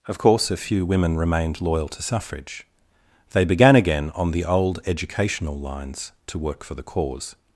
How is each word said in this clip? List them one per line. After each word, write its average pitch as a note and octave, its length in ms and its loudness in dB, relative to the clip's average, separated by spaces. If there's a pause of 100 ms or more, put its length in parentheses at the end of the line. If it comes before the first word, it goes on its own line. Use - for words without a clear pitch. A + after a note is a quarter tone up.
Of G#2 100 -6
course A2+ 320 4
a F#2 80 -2
few G2 280 -2
women F2 300 2
remained E2 460 0
loyal D#2+ 280 0
to - 120 -12
suffrage. - 640 -8 (680)
They F#2+ 140 2
began F#2 300 8
again D#2+ 400 2
on F2 160 -2
the E2+ 120 -2
old F#2 420 0
educational F2 720 -4
lines C#2 540 -10 (160)
to - 120 -8
work D2+ 240 -6
for - 120 -12
the C#2 80 -12
cause. C#2 520 -6 (200)